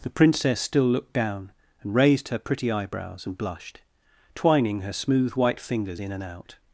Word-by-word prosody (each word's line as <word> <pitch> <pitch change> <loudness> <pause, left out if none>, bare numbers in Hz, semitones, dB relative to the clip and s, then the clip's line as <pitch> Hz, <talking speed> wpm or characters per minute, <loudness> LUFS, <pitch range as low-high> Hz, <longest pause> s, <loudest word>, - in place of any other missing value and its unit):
The - - -7
Princess 155 -7 +4
still 140 -4 +2
looked 125 +2 -1
down 100 -6 -3 0.3
and 100 +2 -6
raised 140 +1 +5
her 115 - -3
pretty 130 -2 -2
eyebrows 100 -2 -6
and 95 -1 -7
blushed, 90 -7 -9 0.5
twining 120 -11 +3
her 100 +1 -8
smooth 130 +1 +1
white 125 -1 +1
fingers 105 -6 -5
in 100 -1 -7
and 95 0 -7
out. 85 -1 -14
115 Hz, 180 wpm, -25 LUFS, 100-130 Hz, 0.5 s, raised